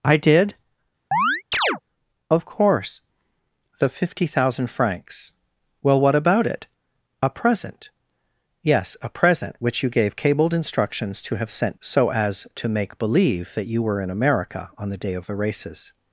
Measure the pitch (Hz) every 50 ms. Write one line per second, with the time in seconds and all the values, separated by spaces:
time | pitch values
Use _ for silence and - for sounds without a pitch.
0 | - 147 151 151 - 160 151 165 202 202 - _ _ _ _ _ _ _ _ _
1 | _ _ 762 932 1077 1077 1077 - _ _ - - - 494 294 - _ _ _ _
2 | _ _ _ _ _ _ 160 165 - - - - 208 208 175 104 95 - - -
3 | _ _ _ _ _ _ _ _ _ _ _ _ _ _ _ - 143 127 - -
4 | 180 175 - - - - - 143 127 131 120 - 127 117 - - 127 104 90 85
5 | - - - - - - _ _ _ _ _ _ _ _ _ _ - 143 139 135
6 | 139 139 139 151 151 170 185 226 202 - - - - _ _ _ _ _ _ _
7 | _ _ _ _ - 135 _ - - 240 233 - - 101 - _ - - _ _
8 | _ _ _ _ _ _ _ _ _ _ _ _ _ 156 143 107 92 - - -
9 | - 120 _ - - 175 175 - - - - _ 117 120 - - - 123 - 123
10 | 107 101 - - - 143 143 143 160 170 170 165 156 - - - 104 - - -
11 | 113 98 95 - - - - 98 113 - - - 120 - - _ - - - 139
12 | 127 101 - 113 107 104 98 - - - _ - - 117 107 107 101 - - _
13 | 117 104 117 175 202 143 98 87 87 - - 110 98 113 113 117 113 110 104 101
14 | 95 90 92 104 127 147 135 98 85 _ - 95 - - _ - 107 101 98 95
15 | - 101 92 90 87 - 104 98 104 107 101 - - - 80 - - - _ _
16 | _ _